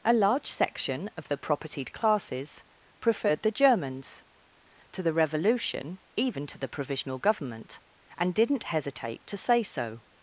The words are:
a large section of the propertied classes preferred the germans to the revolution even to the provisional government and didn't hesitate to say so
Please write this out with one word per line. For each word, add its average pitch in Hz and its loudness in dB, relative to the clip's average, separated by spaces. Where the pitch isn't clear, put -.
a 240 4
large 226 2
section - -2
of - -10
the 143 0
propertied - -4
classes 196 0
preferred 156 2
the 175 2
germans 156 2
to 185 -6
the 165 2
revolution 165 0
even 202 -2
to - -10
the 135 -4
provisional 135 -4
government 127 -2
and 180 0
didn't 233 2
hesitate 139 -4
to 202 -6
say 240 2
so 117 -4